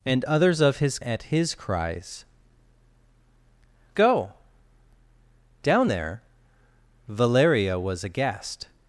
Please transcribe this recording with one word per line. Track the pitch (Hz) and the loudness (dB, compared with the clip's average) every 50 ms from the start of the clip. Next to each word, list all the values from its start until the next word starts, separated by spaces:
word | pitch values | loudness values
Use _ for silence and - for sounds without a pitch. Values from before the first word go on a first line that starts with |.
| _ | _
And | 135 131 131 127 | 0 -2 0 0
others | 143 156 156 180 185 170 156 | 0 2 4 4 4 4 4
of | 151 143 131 | 4 2 4
his | - 151 139 - - | 2 -2 -2 -2 -4
at | - 123 113 110 - | -6 -6 -6 -6 -4
his | - 151 160 170 160 - | -2 -2 0 0 -2 -6
cries. | - - - 98 85 82 85 85 87 - - - - - _ _ _ _ _ _ _ _ _ _ _ _ _ _ _ _ _ _ _ _ _ _ _ _ _ _ _ _ _ _ _ _ _ _ | -10 -6 -4 -2 -2 -2 -4 -6 -8 -10 -14 -18 -18 -20 _ _ _ _ _ _ _ _ _ _ _ _ _ _ _ _ _ _ _ _ _ _ _ _ _ _ _ _ _ _ _ _ _ _
Go!" | - 208 247 254 151 92 95 - _ _ _ _ _ _ _ _ _ _ _ _ _ _ _ _ _ _ _ _ _ _ _ _ _ | 4 4 4 4 2 -2 -6 -12 _ _ _ _ _ _ _ _ _ _ _ _ _ _ _ _ _ _ _ _ _ _ _ _ _
"Down | - 143 175 240 262 | 0 2 2 2 2
there?" | 214 107 87 78 80 95 117 _ _ _ _ _ _ _ _ _ _ _ _ _ _ _ _ _ | 2 0 -2 -4 -6 -8 -10 _ _ _ _ _ _ _ _ _ _ _ _ _ _ _ _ _
Valeria | - 104 104 123 120 120 127 147 170 151 110 98 95 92 92 | -12 -2 0 0 2 4 4 4 4 4 2 2 0 -2 -2
was | 90 95 92 87 95 | -4 -4 -6 -6 -8
aghast. | 98 85 131 135 127 101 101 - - - _ - _ _ _ _ | -8 -6 -4 -4 -4 -4 -8 -12 -14 -14 _ -18 _ _ _ _